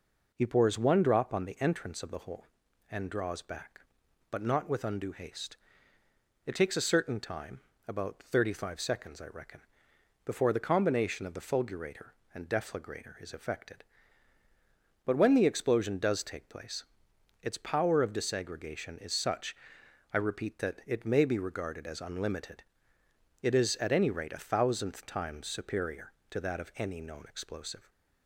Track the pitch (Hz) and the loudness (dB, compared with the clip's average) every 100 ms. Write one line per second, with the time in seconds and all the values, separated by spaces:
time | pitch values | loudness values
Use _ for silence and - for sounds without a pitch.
0 | _ _ _ - 120 123 113 107 123 185 | _ _ _ -2 2 6 4 4 4 6
1 | 151 110 131 101 92 - 143 170 90 85 | 6 4 2 -4 -4 0 0 0 -6 -10
2 | 85 90 - 87 _ _ _ _ _ 107 | -8 -10 -8 -12 _ _ _ _ _ -6
3 | 95 104 90 87 - 82 - - _ _ | -4 -4 -4 -6 -8 -12 -12 -20 _ _
4 | _ _ _ 101 110 143 151 135 113 101 | _ _ _ -4 0 -2 -2 -4 -2 -4
5 | 95 - 85 - - - _ _ _ _ | -6 -8 -14 -12 -14 -14 _ _ _ _
6 | _ _ _ _ - - 190 170 - 170 | _ _ _ _ -8 2 2 2 4 4
7 | 151 113 - 82 73 - _ _ - 101 | 4 -4 -4 -10 -10 -16 _ _ -8 -4
8 | 98 - - 127 110 98 98 85 - 120 | -4 -6 0 2 2 -2 -8 -6 -4 -4
9 | - - 80 80 78 - _ _ _ _ | -6 -14 -14 -14 -16 -20 _ _ _ _
10 | _ _ - - 123 113 - 175 190 123 | _ _ -6 2 4 4 4 4 6 4
11 | 104 - 92 85 - 131 120 90 78 69 | 0 -2 -6 -8 0 0 0 -6 -8 -10
12 | - _ _ - 85 110 - 92 - - | -18 _ _ -14 -2 -2 -2 -10 -10 -14
13 | - - - - - 98 - - - _ | -14 -18 -16 -10 -6 -6 -8 -20 -20 _
14 | _ _ _ _ _ _ _ _ _ _ | _ _ _ _ _ _ _ _ _ _
15 | - 131 220 269 165 - - 117 104 95 | -2 6 8 10 6 4 4 4 4 0
16 | 107 104 - 80 _ - - - - _ | 2 0 -4 -12 _ -16 -10 -12 -12 _
17 | _ _ _ _ 117 - - 151 175 156 | _ _ _ _ -8 -6 -2 2 4 4
18 | 120 107 - 98 90 80 80 78 - 82 | 4 0 -2 -4 -6 -10 -10 -10 -10 -12
19 | - - 127 87 - - - - - _ | -4 -2 0 -2 -6 -12 -20 -20 -20 _
20 | _ 107 104 101 110 - 95 - - 117 | _ 0 0 -2 -6 -2 -4 -4 -6 -4
21 | 113 127 147 113 92 92 82 76 80 80 | 4 4 6 2 -2 -4 -6 -8 -10 -8
22 | 87 90 104 87 - 76 _ _ _ _ | -6 -2 0 -2 -6 -18 _ _ _ _
23 | _ _ _ _ 127 127 117 - 110 151 | _ _ _ _ 2 4 2 0 2 4
24 | 170 87 78 - - 110 123 117 98 - | 4 0 -6 -10 -2 2 2 2 -4 -8
25 | - 98 82 73 - - - 98 87 73 | -8 -6 -6 -8 -8 -10 -4 -2 -2 -6
26 | - _ _ 101 90 85 85 - 101 85 | -16 _ _ -6 -4 -6 -8 -6 -6 -6
27 | 80 76 - - - 80 - - _ _ | -10 -12 -14 -14 -12 -12 -12 -14 _ _
28 | _ _ | _ _